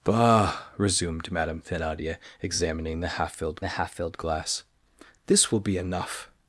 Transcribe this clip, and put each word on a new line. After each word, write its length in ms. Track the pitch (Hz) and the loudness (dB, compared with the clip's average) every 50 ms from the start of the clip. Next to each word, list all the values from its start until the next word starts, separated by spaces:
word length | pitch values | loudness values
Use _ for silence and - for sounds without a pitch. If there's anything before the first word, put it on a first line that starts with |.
| _ | _
"Bah!" 600 | - 104 117 117 117 113 110 104 90 - - - - - | 4 4 6 8 8 8 8 6 4 0 -6 -12 -12 -2
resumed 520 | - 101 101 90 - 90 85 80 80 80 - | 0 2 2 2 2 0 -2 -4 -6 -6 -4
Madame 320 | 90 85 80 80 80 82 | -2 -2 0 -2 -4 -6
Thénardier, 580 | - - 92 82 82 80 78 78 78 80 82 - - - - _ | -6 -6 -4 -2 -2 -2 -4 -4 -4 -6 -6 -8 -12 -20 -12 _
examining 600 | - 95 - - 87 80 80 80 80 80 80 82 | -6 -4 0 0 0 0 0 -2 -4 -4 -4 -4
the 180 | - 82 - - | -4 -4 -2 -2
half 160 | 80 - - | -4 -4 -4
filled 260 | - 82 80 76 - | -6 -6 -6 -6 -6
the 160 | - 90 - - | -8 -6 -2 -2
half 140 | 85 - - | -4 -4 -4
filled 240 | - 87 82 - | -6 -6 -6 -6
glass, 460 | - - 82 80 82 85 - - - - _ _ _ _ _ _ _ - - _ _ _ | -6 -2 -2 -2 -2 -2 -4 -6 -6 -6 _ _ _ _ _ _ _ -20 -20 _ _ _
"this 240 | - 196 196 - - | 4 4 4 4 4
will 80 | 117 107 | 2 0
be 180 | 98 104 95 | 2 0 0
enough." 540 | 90 90 90 90 90 92 - - - - - _ _ _ | 0 -2 -4 -4 -4 -4 -6 -8 -12 -12 -16 _ _ _